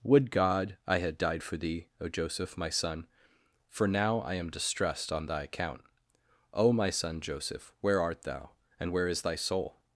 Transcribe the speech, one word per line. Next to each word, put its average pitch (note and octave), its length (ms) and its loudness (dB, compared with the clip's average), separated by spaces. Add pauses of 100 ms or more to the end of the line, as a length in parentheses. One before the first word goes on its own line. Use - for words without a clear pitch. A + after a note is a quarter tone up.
Would B2+ 280 6
God F#2+ 460 2 (100)
I F#2 100 4
had E2+ 220 -2
died E2 240 0
for - 140 -6
thee, E2 300 -4 (120)
O E2+ 100 -6
Joseph, - 480 -4
my E2 140 -4
son, E2 340 -4 (640)
for - 180 0
now G#2 340 2
I - 120 -6
am F2 160 -4
distressed - 640 -4
on D#2+ 160 -2
thy D#2 160 -4
account. D#2 380 -6 (760)
O A#2 180 6
my G#2+ 160 4
son E2 320 -2
Joseph, - 500 -8 (100)
where G2 200 4
art E2+ 220 -2
thou, C#2+ 260 -8 (300)
and F2 120 -2
where F2 160 2
is F2 140 0
thy E2+ 140 -2
soul? - 460 -4 (140)